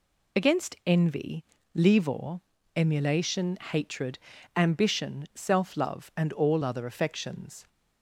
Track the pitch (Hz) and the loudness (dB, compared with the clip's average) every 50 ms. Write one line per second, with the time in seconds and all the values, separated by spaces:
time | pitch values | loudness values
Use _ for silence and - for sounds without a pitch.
0 | _ _ _ _ _ _ _ - 180 269 330 370 - - - _ _ 185 175 175 | _ _ _ _ _ _ _ 2 2 4 2 2 -2 -6 -14 _ _ 2 4 4
1 | 170 165 147 - - - 151 160 _ _ _ _ _ _ _ 170 165 190 214 220 | 4 2 0 -4 -8 -8 -10 -10 _ _ _ _ _ _ _ 4 6 6 6 6
2 | 170 147 120 - 131 139 175 175 _ _ _ _ _ _ _ 170 160 160 156 147 | 4 0 -4 -4 -6 -8 -10 -10 _ _ _ _ _ _ _ 0 2 2 2 2
3 | 143 147 147 165 175 - - 196 180 180 180 - - - - 156 151 _ - - | 0 0 0 0 -2 -2 -4 -2 -2 -4 -4 -6 -8 -4 -2 -2 -2 _ -8 -6
4 | 135 127 127 - _ - - - - _ _ 175 175 170 165 - 214 214 - - | -6 -8 -8 -10 _ -20 -20 -20 -20 _ _ 2 2 2 2 2 0 0 0 -4
5 | 147 139 131 135 147 - _ - - - 196 185 180 - - 151 135 - - - | -6 -8 -8 -10 -12 -14 _ -10 0 2 2 2 2 -2 -2 -4 -4 -4 -4 -12
6 | - - _ - 160 151 - - 156 147 156 160 147 127 120 127 120 123 - - | -14 -10 _ -2 -2 -2 0 0 2 2 2 2 0 -2 -4 -4 -8 -8 -4 -2
7 | 165 156 - - - 123 - - - - - - - _ _ _ _ _ _ _ | -4 -4 -2 -8 -10 -10 -10 -12 -14 -16 -18 -20 -20 _ _ _ _ _ _ _